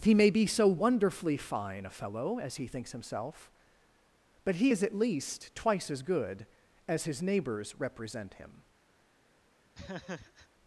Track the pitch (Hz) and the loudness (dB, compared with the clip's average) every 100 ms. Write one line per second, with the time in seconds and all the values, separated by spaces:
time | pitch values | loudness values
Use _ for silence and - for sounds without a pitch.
0 | 208 214 208 208 214 - 208 170 220 247 | 8 8 8 6 2 6 4 6 2 4
1 | 190 - 170 139 - 117 101 98 95 - | 2 2 -2 -2 -2 -4 -4 -6 -8 -8
2 | 104 110 147 240 - - 123 131 120 120 | -6 -4 -4 -4 -6 -8 -8 -8 -10 -12
3 | - 113 123 - - _ _ _ _ _ | -8 -8 -8 -12 -20 _ _ _ _ _
4 | _ _ _ _ - 180 262 208 196 202 | _ _ _ _ -4 2 4 4 0 0
5 | 240 147 - - - - 226 196 - 135 | 0 0 -4 -12 -14 -2 0 0 -2 -6
6 | 131 175 98 98 104 _ _ _ - 160 | -2 -2 -2 -8 -14 _ _ _ -4 -4
7 | 165 131 185 202 131 107 104 - 131 - | -4 -4 -2 0 -2 -6 -6 -8 -8 -8
8 | 110 117 98 - 73 - _ _ _ _ | -10 -8 -10 -14 -20 -20 _ _ _ _
9 | _ _ _ _ _ _ _ - - 185 | _ _ _ _ _ _ _ -18 -12 -12
10 | - 170 - _ - _ | -10 -12 -12 _ -20 _